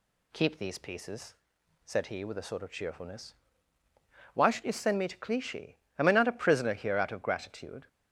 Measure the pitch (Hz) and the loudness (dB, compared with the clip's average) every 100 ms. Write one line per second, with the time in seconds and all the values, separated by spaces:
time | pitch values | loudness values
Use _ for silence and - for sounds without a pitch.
0 | _ _ _ - 156 156 98 - - 87 | _ _ _ 0 0 0 -8 -8 -10 -12
1 | - 104 - _ _ _ _ _ - 107 | -10 -12 -12 _ _ _ _ _ -2 -2
2 | - 98 101 101 - 95 95 - 92 78 | -2 -6 -6 -6 -6 -8 -8 -6 -6 -6
3 | 90 104 - _ _ _ _ _ _ _ | -10 -12 -14 _ _ _ _ _ _ _
4 | _ - - - 170 226 - - 220 202 | _ -20 -8 4 4 4 -4 0 2 2
5 | 185 - - 247 - - - _ _ - | -2 -6 -2 -2 -2 -10 -12 _ _ 4
6 | 156 208 233 240 - 139 120 101 110 101 | 6 6 4 2 4 4 4 0 0 2
7 | 95 98 - 92 - - - - - _ | 2 -2 -2 -2 -4 -14 -12 -14 -16 _
8 | _ | _